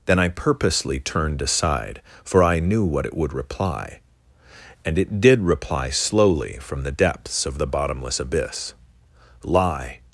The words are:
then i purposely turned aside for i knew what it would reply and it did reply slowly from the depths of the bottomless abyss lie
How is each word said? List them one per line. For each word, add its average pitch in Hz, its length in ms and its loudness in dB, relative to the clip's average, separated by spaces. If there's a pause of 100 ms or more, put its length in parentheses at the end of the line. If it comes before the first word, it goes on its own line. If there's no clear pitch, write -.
then 92 140 4
i 87 100 4
purposely 90 680 0
turned 76 420 -2
aside 69 600 -2 (220)
for 92 200 4
i 85 160 4
knew 101 240 2
what 71 220 0
it - 100 -8
would 76 180 -2
reply 65 680 -6 (840)
and 80 140 0
it 98 240 0
did 127 200 8
reply 76 500 0
slowly 90 680 2
from 69 240 -8
the 69 80 -4
depths - 560 -2
of 69 120 -6
the 73 80 0
bottomless 67 520 -4
abyss - 540 -4 (720)
lie 82 560 0 (140)